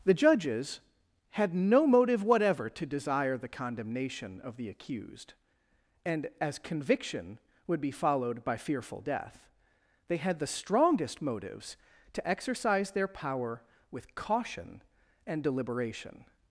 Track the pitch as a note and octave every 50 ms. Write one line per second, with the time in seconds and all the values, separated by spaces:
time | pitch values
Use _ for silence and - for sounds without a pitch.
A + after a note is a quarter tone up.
0 | _ F#3+ F#3+ - C#4+ D#4 D#4+ A3+ E3 C#3 A2 A2+ C#3 - - - _ _ _ _
1 | _ _ _ _ _ _ - G#3 G#3 F#3 E3+ F3+ F3+ G3 A3+ C#4 D#4+ C#4+ B3 B3
2 | B3 A#3+ B3 G#3+ G3+ A3 A#3+ A3 G#3+ G3+ F3 C3 A2+ A2+ - - E3 C3+ C#3+ C#3+
3 | A#2+ D3 C3+ C#3 C#3 C3 C3 A#2+ B2 A#2+ - - C3 B2 A#2+ A2 A2 A2 A#2 B2+
4 | C3+ C3 - - A2+ G2 F#2 F#2+ - C3 A#2 B2 A#2+ G#2 F2+ _ - - C#3 G#2+
5 | - - - - - - - _ _ _ _ _ _ _ _ _ _ _ _ _
6 | _ F3 E3 D#3 C#3+ - - - - D3 C#3 - - - F3+ D3+ C#3 D3+ B3+ -
7 | - - - A#2+ E2+ F2 A2 - _ _ _ _ _ - F3 D#3 C#3 C#3+ C3+ -
8 | F3+ D3+ C#3+ C3+ B2 A#2+ A#2 A#2+ - C3+ A#2+ G#2+ - - D3 B2+ A2+ - G#2 G2
9 | G#2 C#3+ C#3 A2 - - - - - _ _ _ _ _ _ _ _ _ _ _
10 | _ _ E3+ D#3+ D#3 F#3+ F3 D3+ D3+ C3+ - - - - F#3+ A#3+ D#4 F4 D#4+ G3
11 | D3 A#2+ - - D#3+ C#3 A#2 G2+ F#2+ F#2 - - - - - _ _ _ _ _
12 | _ - - - - E3+ F#3+ - - C4 B3 - - A#3 G3+ G3 G3+ G3 - G3+
13 | F#3+ F#3+ G3 - D#3 C#3 C3+ C3 B2 A#2 A#2 A#2 _ _ _ _ _ _ - -
14 | - - _ - - - G#3 A#3+ A3+ - - - E2+ - - - _ _ _ _
15 | _ _ _ _ _ - E3 D#3 C#3+ D3 C3 C3 B2 B2 A#2+ B2 B2 A2+ A2 -
16 | - - - - - _ _ _ _ _